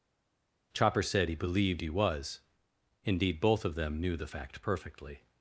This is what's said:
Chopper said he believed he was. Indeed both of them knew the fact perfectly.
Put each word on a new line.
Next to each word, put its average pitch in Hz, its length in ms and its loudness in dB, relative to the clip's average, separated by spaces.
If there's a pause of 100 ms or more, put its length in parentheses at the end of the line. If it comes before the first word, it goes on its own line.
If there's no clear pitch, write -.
(720)
Chopper 107 280 4
said 90 260 2
he 82 80 -2
believed 90 460 0
he 78 80 -4
was. 82 500 -2 (640)
Indeed 90 360 0
both 110 260 4
of 80 100 0
them 78 240 -2
knew 87 160 0
the 76 120 -8
fact - 360 -12
perfectly. 76 640 -8 (200)